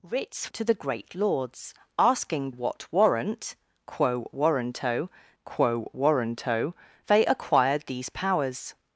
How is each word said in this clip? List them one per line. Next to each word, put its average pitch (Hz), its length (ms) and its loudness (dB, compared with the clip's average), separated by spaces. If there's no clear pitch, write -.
Writs - 500 -6
to - 100 -6
the 214 160 2
great 131 380 -6
lords 160 580 -2
asking 165 540 2
what 123 420 -6
warrant 180 640 2
{quo 123 480 -2
warranto 135 760 0
quo 117 500 0
warranto) 127 760 0
they 214 180 6
acquired 143 580 2
these 127 240 -6
powers. 156 680 -2